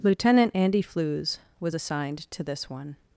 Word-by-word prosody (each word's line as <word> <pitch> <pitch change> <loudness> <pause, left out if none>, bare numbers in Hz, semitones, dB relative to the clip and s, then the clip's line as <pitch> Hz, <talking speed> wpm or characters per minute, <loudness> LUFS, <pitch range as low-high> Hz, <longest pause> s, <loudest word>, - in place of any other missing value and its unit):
Lieutenant 235 +4 +6
Andy 190 +2 +3
Flues 155 -4 -3 0.2
was 170 -1 -3
assigned 150 -1 -5
to 175 - -8
this 140 -2 -7
one. 140 +2 -12
165 Hz, 150 wpm, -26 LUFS, 145-190 Hz, 0.2 s, Lieutenant